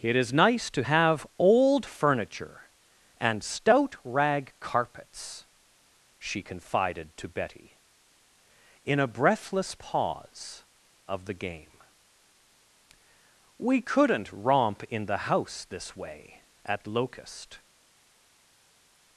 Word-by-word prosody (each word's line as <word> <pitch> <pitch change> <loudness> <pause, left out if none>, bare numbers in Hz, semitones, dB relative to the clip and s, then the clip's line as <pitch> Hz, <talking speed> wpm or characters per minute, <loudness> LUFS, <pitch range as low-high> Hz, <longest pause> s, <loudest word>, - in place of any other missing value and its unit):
It 115 +1 +1
is 130 -1 +2
nice 220 +9 +5
to 140 - -1
have 155 +2 +3
old 250 +8 +6
furniture 140 - -2 0.5
and 115 -3 0
stout 265 +5 +3
rag 140 +1 0
carpets," 120 0 -5 0.7
she - - -6
confided 85 -2 -4
to - - -10
Betty, - - -10 1.1
in 140 0 +1
a 140 - +3
breathless 190 - 0
pause - - -6 0.4
of 95 0 -8
the 105 - -7
game." 85 -4 -12 1.8
We 255 +3 +2
couldn't 220 - +2
romp 110 +1 +2
in 110 -3 -6
the - - -3
house - - -1
this - - -12
way - - -15 0.2
at 100 +1 -5
Locust. 120 +4 -7
130 Hz, 100 wpm, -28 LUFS, -, 1.8 s, old